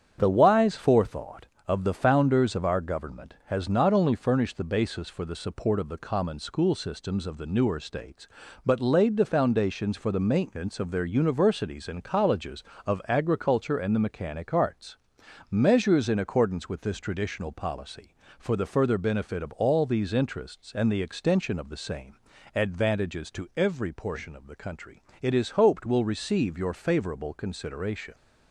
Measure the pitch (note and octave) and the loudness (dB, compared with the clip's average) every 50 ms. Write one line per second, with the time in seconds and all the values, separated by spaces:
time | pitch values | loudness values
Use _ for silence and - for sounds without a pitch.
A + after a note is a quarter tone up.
0 | _ _ _ - G#2 G2 F#2+ G#2+ D3 F#3 G#3+ A3 A3+ G#3+ - - - C#3+ B2+ A#2 | _ _ _ 0 2 2 6 6 6 8 8 6 4 2 0 0 2 6 6 6
1 | G2 - - D#2 B1 - - - - _ _ _ _ - F#2+ G2 F#2 G2 F#2 - | 4 2 -4 -10 -12 -12 -16 -20 -20 _ _ _ _ -2 -2 0 0 -2 -2 2
2 | - B2+ C3+ C#3+ C#3+ C3+ C3 C3 B2+ A2+ - F#2 F2 F2 F2 F#2 E2 D#2+ E2+ D#2 | 2 4 4 6 4 4 4 4 2 2 0 -2 0 0 0 0 -2 -2 -6 -6
3 | D2+ D2 - - - D#2 - _ _ - G2+ F#2+ F2+ G2 G2 A2 D3 F#3+ G#3 G3+ | -6 -8 -12 -14 -16 -20 -20 _ _ -4 -4 -4 -2 0 2 2 4 4 4 4
4 | F3+ D3+ A#2 - - C#3 B2 C3+ A#2+ - - - F#2 D#2+ G2 G#2+ A#2 - - - | 4 2 0 0 0 0 2 2 0 -2 -4 -8 -6 -2 0 0 0 0 -4 -10
5 | E2 - - - F2+ E2 E2+ - - F#2 - - - A2+ G#2+ G2 F2+ D2 E2 - | -10 -10 -8 -8 -8 -8 -8 -8 -8 -10 -10 -2 0 0 0 0 -2 -6 -8 -12
6 | - - A2 G2+ F#2 E2+ D#2+ - - - - - E3 F#3+ D#3 - - - D#2 - | -8 -4 -2 -2 -2 -2 -4 -8 -12 -8 -2 0 0 0 0 -2 -4 -10 -10 -8
7 | - F#2 F#2+ G2 E2 F2+ D#2 D2+ D#2 D2+ F2+ A#2 C3 A2 E2+ D2+ - - - C#2 | -6 -4 -4 -2 -4 -6 -8 -8 -6 -2 0 2 2 2 0 -4 -8 -10 -12 -12
8 | A#1 C2 - _ - _ - - - - - - _ B2 B2+ B2+ B2+ B2 C#3 F3 | -12 -12 -18 _ -20 _ -20 -20 -20 -20 -20 -6 _ 0 0 2 2 2 4 4
9 | G3+ A#3 G#3+ G#3+ G3 - - D3 C3+ B2 A2+ A2 G#2 G2 - - A2 G2+ G2+ - | 4 4 4 2 0 2 4 2 4 4 4 4 2 2 0 -2 -2 -2 -2 -2
10 | - A2 G2 F#2+ F#2+ G#2 C3 F3+ F#3 - - E2+ E2+ G#2 - - G2+ F2 F2+ F2+ | -2 0 0 2 2 4 2 2 0 -2 -6 -6 -6 -6 -4 -6 -6 -2 -2 -2
11 | F2+ F2 F#2+ B2+ D#3+ D#3+ C3+ B2+ F3+ A3 G#3 - - D#2+ D2 D2 - - E2+ F2+ | -2 0 0 2 2 2 2 4 2 2 2 0 -6 -8 -8 -10 -10 -10 -10 -10
12 | - - - G3 G#3+ F3+ A#2 F2 - C#2 C#2 - _ - - - - - G#2 F#2+ | -6 -2 0 2 2 2 2 0 -2 -10 -12 -14 _ -20 -20 -10 -4 -4 -4 -4
13 | - - A#2 C#3 D#3 E3 E3 - - C#3+ B2+ A2+ - - D3 A#2 F2+ G2 A2 A2 | -2 -2 0 0 2 0 -2 0 2 0 0 0 0 -2 -4 -2 0 0 2 2
14 | - - - - F#2+ D#2 D2+ D#2+ F2 - - E3+ C#3 - - _ - - - _ | 2 -2 -2 -6 -8 -8 -6 -8 -8 -2 0 0 0 0 -4 _ -20 -20 -20 _
15 | _ _ _ _ - - - - - _ G2+ G2+ B2 F3+ A#3+ B3+ - G#3 F3 D3+ | _ _ _ _ -20 -20 -20 -20 -10 _ 0 4 4 6 6 4 6 4 4 4
16 | A2+ G#2+ A2+ G2+ F#2+ - - B2+ A#2 F#2+ F#2 F2 - - F#2 - - G#2+ F2+ - | 4 2 0 0 0 0 2 2 2 2 0 -6 -4 -6 -8 -4 -4 -4 -4 -4
17 | - - F2+ F2+ G#2 G2 - - F2+ D#2 D2+ - - E2+ C#2+ - - - - - | -6 -6 -4 -4 -4 -4 -6 -8 -10 -10 -8 -6 -6 -6 -6 -6 -10 -14 -16 -18
18 | - _ _ _ _ - - - - - A#2 G2 F#2+ - - C#3 C3+ B2 A2+ G2 | -20 _ _ _ _ -20 -20 -12 -4 -2 -2 -2 -2 0 2 2 2 4 2 0
19 | F2 A2 G#2+ G#2+ F#2 - G2 F2 D#2+ C#2+ - - G#2+ B2+ D3+ D#3+ D3+ B2 B2 A2 | 2 0 0 0 -2 -4 -6 -6 -6 -8 -4 0 0 2 2 2 2 2 0 0
20 | G#2 F#2 G#2 B2 C#3 - - F2+ - - - _ _ - - - A2+ A2+ G#2 G2 | 0 0 0 0 0 0 -4 -10 -10 -12 -16 _ _ -10 -2 0 2 2 2 2
21 | F#2 E2+ - - - D#3 F3+ F#3+ - - G#2 E2 C#2+ C#2 D2+ - - - F#2 C#2 | -2 -4 -8 -2 0 2 2 2 0 -2 -6 -6 -6 -10 -12 -12 -8 -8 -8 -10
22 | C2 C2 - _ _ _ - - - - _ G#2 G#2+ G2+ F2 E2+ A2 A2 G#2+ G2+ | -10 -16 -20 _ _ _ -20 -20 -20 -6 _ -2 0 0 0 0 2 2 2 0
23 | G2+ F2 - E2+ D2+ - - - F#2 - _ - F3+ G3+ F3 C3+ A2+ F2 D2+ - | -2 -4 -4 -8 -10 -8 -8 -10 -10 -6 _ 0 0 0 0 -2 -6 -6 -6 -6
24 | - G#2 E2 C#2 - E2+ D2 C2+ C2+ C#2 D2+ - - G2 E2+ - - - - _ | -6 -6 -6 -6 -10 -14 -16 -18 -16 -18 -18 -12 -10 -10 -10 -10 -14 -20 -20 _
25 | _ - - - - B2+ B2+ B2+ A2+ - - - A3 G#3+ C#3+ - - A2+ B2 B2 | _ -20 -14 -4 -2 2 2 2 0 2 2 6 6 6 6 2 -2 0 0 2
26 | A#2 G#2+ G#2+ - - - G#3 G3 C3+ F#2 D#2+ E2 F#2 F2+ F2 - - E3 F3 D#3+ | 2 0 -2 -4 -2 -2 0 0 0 -2 -2 -4 -4 -4 -4 -4 -2 0 0 0
27 | G2+ F2+ D2+ C2+ D2 D2+ D2+ - - G2 F2+ - - D#2 C#2 C#2 F#2 G#2 G#2+ - | -2 -4 -6 -6 -8 -10 -8 -8 -8 -8 -8 -8 -10 -10 -8 -6 -6 -6 -6 -8
28 | - - - _ _ _ _ _ _ _ | -10 -16 -18 _ _ _ _ _ _ _